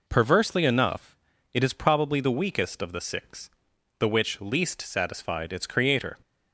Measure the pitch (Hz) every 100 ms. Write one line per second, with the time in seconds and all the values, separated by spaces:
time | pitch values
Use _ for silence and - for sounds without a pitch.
0 | _ 127 113 185 214 185 151 120 117 -
1 | - _ _ _ _ - 127 - - 151
2 | 147 147 131 123 196 - 90 - 90 87
3 | - 92 _ - - _ _ _ _ _
4 | 110 110 110 - 101 139 180 - - 98
5 | 90 - - 82 82 90 - - 131 139
6 | - - _ _ _